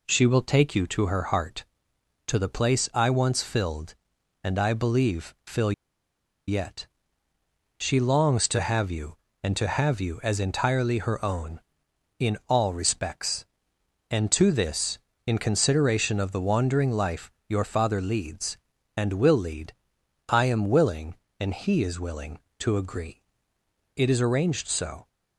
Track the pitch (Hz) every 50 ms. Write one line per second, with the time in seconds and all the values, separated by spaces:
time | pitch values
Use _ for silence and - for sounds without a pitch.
0 | _ - - - 127 120 127 131 - - - 139 147 143 - 104 90 - - -
1 | 104 90 98 92 87 - - 92 80 87 - - - _ _ _ _ _ _ _
2 | _ _ _ _ _ - - 104 95 92 - - 117 120 131 127 - - - 120
3 | 117 123 131 131 127 127 123 - - - - 120 98 82 78 76 80 - - _
4 | _ _ _ _ _ _ _ _ - 98 95 98 101 107 113 110 120 117 117 127
5 | 131 117 87 82 - - _ _ _ - - 123 113 104 104 _ _ _ _ _
6 | _ _ _ _ _ _ _ _ _ - 101 101 90 - - - - _ _ _
7 | _ _ _ _ _ _ _ _ _ _ _ _ _ _ _ _ - - 139 131
8 | 123 123 135 147 156 151 131 113 - - - 117 98 104 113 113 107 90 85 78
9 | 76 76 - _ _ _ _ _ - 98 95 - 110 98 - - 139 151 131 101
10 | 95 87 80 - - 113 107 98 98 95 - - - 131 131 131 123 120 120 110
11 | - 117 110 - - 101 92 87 82 80 80 78 _ _ _ _ _ _ _ _
12 | _ _ _ _ 131 113 107 - _ - 127 123 110 95 87 87 98 - - -
13 | - 107 - _ - - - - - _ _ _ _ _ _ _ _ _ _ _
14 | _ _ 120 107 107 104 - - 185 202 160 117 90 78 - - - - - -
15 | _ _ _ _ _ - 113 110 - 120 104 - - - 139 156 147 127 110 107
16 | - - 110 101 98 95 95 98 90 98 104 117 127 131 135 139 139 131 117 104
17 | 101 90 85 - - - _ _ _ _ 107 104 101 - - 110 113 110 104 98
18 | 92 95 117 110 85 78 82 92 - - - _ _ _ _ _ _ _ _ 107
19 | 104 101 98 92 120 160 160 117 90 82 78 76 87 - - _ _ _ _ _
20 | _ _ _ _ _ - 120 117 123 127 120 110 101 98 117 165 165 113 82 76
21 | 78 90 - _ _ _ _ _ 98 98 95 - - 190 202 160 104 90 85 87
22 | 90 85 80 76 73 76 78 - _ _ _ _ - 120 107 101 98 92 - 92
23 | 82 80 - _ _ _ _ _ _ _ _ _ _ _ _ _ _ _ _ -
24 | 131 123 131 120 123 120 123 135 165 180 151 - - - - - 90 82 73 -
25 | - _ _ _ _ _ _